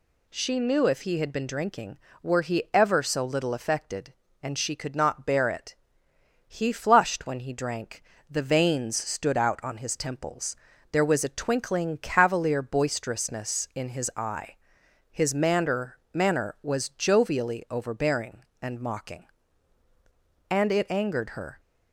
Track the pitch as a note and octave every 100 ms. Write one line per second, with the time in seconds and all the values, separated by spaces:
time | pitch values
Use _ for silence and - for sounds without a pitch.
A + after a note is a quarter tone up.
0 | _ _ _ - - B3+ A#3+ C#4+ A3+ C3+
1 | F#3+ E3+ D3 C#3 C3+ C3+ F#3 - G2+ -
2 | _ - E3 F3 D#3+ F3 - F#3+ G#3 F3
3 | C3+ C#3+ B2+ C3+ B2+ A#2+ - D#3 _ G2
4 | - _ _ _ C#3+ C#3+ - D3+ C#3+ C#3+
5 | D3+ - C3+ C#3 B2 F2 - _ _ _
6 | _ _ _ _ _ - A3+ - G#3+ A#3
7 | F#3 - - B2+ C3 B2 B2 A#2 - -
8 | _ _ _ D3+ C3+ D3+ E3+ D3 A#2 -
9 | - - D3+ A#2+ A#2 G#2+ C3 A2 A#2+ -
10 | C3 B2+ - - - - _ _ _ D3+
11 | D3+ D3 C#3+ - - A#3+ - F3+ E3 D3+
12 | - - F3+ F#3 D#3+ C#3+ C3 C#3+ D3 -
13 | - A2+ - A2+ G#2+ - - C3 B2+ B2+
14 | A#2+ - A2+ G2 - _ _ _ _ _
15 | _ - D3+ C#3 D#3+ F3 D#3+ B2 B2 -
16 | _ D#3+ F#3+ D#3 G#2+ - D3 C3+ - _
17 | - G3+ A#3 C#3 A#2+ A#2 - A#2+ A#2 A2
18 | D3+ C3 A2+ A#2+ _ _ B2+ A#2+ A#2+ G#2
19 | - F2 - _ _ _ _ _ _ _
20 | _ _ _ _ _ F#3+ G#3 G3 - F#3+
21 | G#3+ D3 A2 - D#2+ - _ _ _